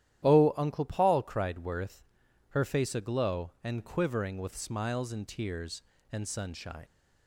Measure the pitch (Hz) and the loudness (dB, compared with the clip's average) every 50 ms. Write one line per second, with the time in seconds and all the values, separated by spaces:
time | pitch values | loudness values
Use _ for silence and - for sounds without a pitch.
0 | _ _ _ _ - 135 147 151 151 147 - - 147 151 - - 147 - - - | _ _ _ _ 6 8 8 10 8 8 4 2 -2 -2 -2 -4 -6 -4 2 4
1 | 185 196 175 139 - - - 110 98 92 85 90 82 90 87 87 95 92 - - | 6 6 6 4 2 0 -2 -2 -2 -2 -2 -4 -6 -4 -4 -4 -4 -6 -8 -18
2 | - _ _ _ _ _ _ _ _ _ - 139 135 - - 143 131 - - 120 | -20 _ _ _ _ _ _ _ _ _ -2 -2 0 2 0 0 0 0 -2 -6
3 | 98 117 120 131 123 101 90 87 87 85 _ _ - 117 120 117 107 - - 170 | -4 -2 0 0 2 0 0 -2 -4 -8 _ _ -6 -6 -6 -6 -6 -4 -2 0
4 | 175 151 123 113 101 95 95 95 92 92 - - - - 117 104 107 117 120 123 | 0 0 0 -2 -2 -2 -4 -6 -6 -6 -6 -10 -8 -6 -4 -2 -2 -2 -2 -4
5 | 127 117 117 107 101 - - - 113 98 87 85 85 82 - - _ _ _ _ | -4 -4 -6 -8 -8 -8 -6 -6 -4 -4 -4 -4 -6 -8 -10 -12 _ _ _ _
6 | _ _ - 107 107 - - 113 98 90 80 - - 85 80 82 80 _ _ _ | _ _ -8 -6 -6 -6 -6 -6 -6 -8 -8 -10 -12 -12 -12 -12 -16 _ _ _
7 | _ _ _ _ _ | _ _ _ _ _